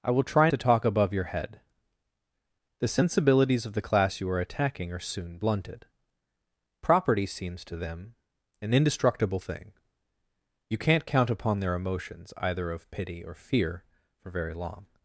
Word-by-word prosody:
I 125 - +1
will 130 +2 +4
try 155 +4 +6
to 140 - +1
talk 120 0 +4
above 105 -4 +3
your 95 -2 -1
head. 75 - -7 1.2
The - - 0
sensibilities 135 -7 +4
of 110 - -9
the 105 - -2
class 100 -1 +2
you 95 - -3
are 90 -1 0
attacking 90 -2 -3
are 90 - -7
soon 85 -2 -8
blunted. 105 -3 -3 0.9
Property 130 - +4
seems 90 -1 -9
to 85 - -10
them 90 +6 -10 0.5
an 105 +3 -4
indestructible 125 -8 +3
thing. 95 - -10 1.0
You 110 - -3
can't 160 +6 +3
count 125 -3 +3
upon 105 -2 -1
their 90 -2 -1
emotions 95 0 -7
either 90 -2 -3
of 85 0 -10
pity 90 -3 -8
or - - -12
fear 85 +2 -2 0.4
for 95 - -15
very 85 -3 -5
long. 90 +3 -10
100 Hz, 160 wpm, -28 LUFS, 90-120 Hz, 1.2 s, try